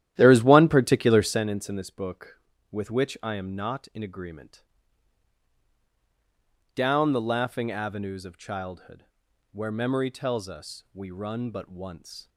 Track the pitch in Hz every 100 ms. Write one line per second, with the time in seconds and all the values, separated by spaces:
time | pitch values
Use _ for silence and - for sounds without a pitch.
0 | _ - 127 127 120 147 160 143 120 135
1 | 120 113 104 113 107 101 - 101 92 -
2 | 92 - - - _ _ _ 104 101 113
3 | 139 - 110 104 95 95 107 135 - 110
4 | 104 92 90 78 67 - _ _ _ _
5 | _ _ _ _ _ _ _ _ _ _
6 | _ _ _ _ _ _ _ - 127 143
7 | 151 131 113 117 123 - 117 104 107 104
8 | 101 95 92 87 - 98 92 87 - 85
9 | _ _ _ _ _ 101 110 110 120 131
10 | 131 - 135 120 95 78 - - _ 92
11 | 95 90 107 113 123 104 87 90 92 85
12 | - - -